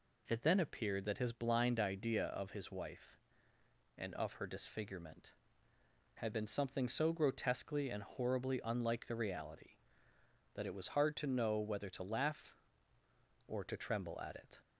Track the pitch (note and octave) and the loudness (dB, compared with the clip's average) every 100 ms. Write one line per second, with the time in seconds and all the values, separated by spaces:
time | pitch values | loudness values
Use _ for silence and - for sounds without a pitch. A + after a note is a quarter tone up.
0 | _ _ - A#2 D3+ G3 D#3+ - G#2 G2 | _ _ -2 2 4 4 2 0 0 2
1 | G2 G2 B2 A2+ A#2 A#2 A#2+ A2+ G2+ G2 | 0 0 0 0 2 4 4 4 2 0
2 | A2+ A2 F2 - G2 G#2 F#2 F#2 D#2+ D#2 | 0 2 2 -2 -4 -4 -6 -4 -6 -8
3 | - - _ - _ _ _ _ _ - | -16 -20 _ -20 _ _ _ _ _ -10
4 | F#2+ - A2 - G2 G2 - - G#2 F#2 | -6 -2 -2 -2 -6 -2 -2 -2 -4 -6
5 | E2 - - - _ _ _ _ _ _ | -8 -12 -20 -20 _ _ _ _ _ _
6 | _ - A2+ A2 G#2+ - C#3 - B2+ - | _ -6 -2 -2 0 2 2 2 0 2
7 | D#3+ E3 D3 - C3 B2 - D3 C3+ G#2+ | 2 4 2 4 2 0 0 -2 0 -2
8 | G#2 - B2 B2+ C3 C3 A2+ A#2+ A#2 A#2 | -6 -2 2 2 2 0 0 2 2 0
9 | - A#2 G#2+ E2+ D#2 D#2+ - - _ - | -2 0 0 0 -6 -10 -16 -20 _ -20
10 | - - - _ _ - G2+ F#2+ - D3 | -20 -20 -20 _ _ -4 -2 -2 0 4
11 | D3+ D3+ C#3+ B2+ A2+ G#2+ G#2+ G#2 G2+ - | 4 2 0 2 4 2 0 -2 -2 -6
12 | F#2+ A2+ C#3+ D3 - - _ _ _ _ | -2 0 0 -2 -14 -20 _ _ _ _
13 | _ _ _ _ - G#2 F#2+ - - G#2+ | _ _ _ _ -6 -6 -4 -6 0 0
14 | E2+ - D#2 - - - _ | 0 -4 -6 -8 -14 -20 _